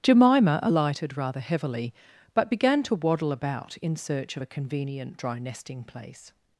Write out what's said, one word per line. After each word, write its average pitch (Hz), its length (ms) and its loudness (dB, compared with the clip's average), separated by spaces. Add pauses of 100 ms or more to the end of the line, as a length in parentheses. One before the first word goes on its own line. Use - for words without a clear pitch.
Jemima 247 600 6
alighted 147 520 0
rather 135 240 -4
heavily 123 540 -4 (400)
but 220 180 0
began 262 340 2
to - 120 -2
waddle 160 380 0
about 135 480 -6
in 160 140 -2
search 139 400 -6
of 135 80 -8
a 131 40 -8
convenient 139 680 -8
dry 120 240 -6
nesting 127 440 -12
place. - 480 -18 (280)